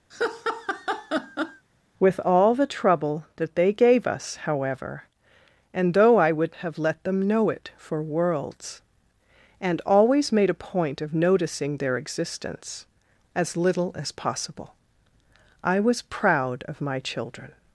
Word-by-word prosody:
With 190 -2 +4
all 185 +5 +6
the 280 +2 +2
trouble 165 - +1
that 160 -1 -5
they 180 +3 +4
gave 240 0 +5
us, - - -5
however, 135 -5 -4 0.7
and 180 -1 0
though 220 +3 +8
I 160 -3 +5
would 165 0 -1
have 165 -3 -7
let 160 +1 -2
them 190 +1 -1
know 220 0 +3
it - - -11
for 160 -2 -6
worlds, 160 -1 -3 0.8
and 175 -4 -1
always 235 +8 +5
made 205 -4 +4
a 175 - -2
point 160 -6 -3
of 155 +2 -7
noticing 160 -4 +1
their 130 -3 -1
existence 165 +7 -8 0.5
as 175 -1 -2
little 180 +1 0
as 150 - -6
possible, - - -6 0.9
I 180 +2 +2
was 240 +3 +2
proud 130 -11 0
of 150 0 -12
my 135 -2 -3
children. 130 - -8
175 Hz, 130 wpm, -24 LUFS, 155-195 Hz, 0.9 s, though